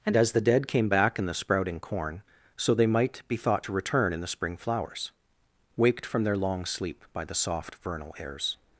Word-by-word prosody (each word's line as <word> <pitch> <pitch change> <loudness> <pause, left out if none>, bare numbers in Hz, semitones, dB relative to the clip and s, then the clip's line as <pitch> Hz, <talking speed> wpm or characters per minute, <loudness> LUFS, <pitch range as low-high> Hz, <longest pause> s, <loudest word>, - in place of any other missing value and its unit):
And 215 - +4
as 115 0 +6
the 115 - +3
dead 125 +5 +4
came 120 -5 +2
back 100 +4 +4
in 100 - 0
the 85 - -3
sprouting 95 -2 0
corn, 85 0 -6 0.3
so - - +3
they 115 0 +5
might 115 +3 +2
be 120 - -2
thought 115 - +1
to 100 - -7
return 95 +1 +2
in 80 - -5
the 90 - -7
spring 85 -1 -4
flowers, 115 +5 -4 0.7
waked 120 +1 +4
from 115 - -1
their 105 -1 +1
long 95 -2 -2
sleep - - -5
by - - -5
the - - -10
soft - - -1
vernal - - -9
airs. - - -4
105 Hz, 210 wpm, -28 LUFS, 95-115 Hz, 0.7 s, as